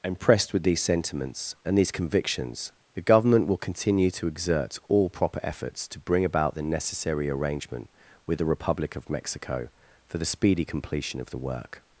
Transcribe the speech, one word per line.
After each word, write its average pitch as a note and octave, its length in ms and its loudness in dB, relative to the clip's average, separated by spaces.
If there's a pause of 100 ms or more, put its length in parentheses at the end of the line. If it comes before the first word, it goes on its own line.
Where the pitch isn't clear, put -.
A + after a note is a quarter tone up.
Impressed F#2+ 480 4
with F2+ 120 0
these F2 180 2
sentiments D2+ 800 -2
and F#2 140 2
these F#2+ 140 4
convictions, D2 800 -2 (240)
the F2 80 -8
Government A2+ 420 6
will F#2 140 0
continue F#2+ 500 2
to - 160 -4
exert D#2+ 640 -2
all G2 240 4
proper - 320 -2
efforts - 440 -8
to - 120 -14
bring F2+ 260 2
about D#2 300 0
the D2+ 80 -6
necessary D#2 680 -2
arrangement C#2 580 -4 (380)
with E2 140 -2
the E2 60 0
Republic D#2 500 0
of C#2+ 160 -8
Mexico B1+ 580 -6 (380)
for - 100 -6
the D#2+ 80 -2
speedy F2 400 2
completion C#2+ 560 -6
of B1 80 -12
the C#2 80 -8
work. B1+ 460 -8 (160)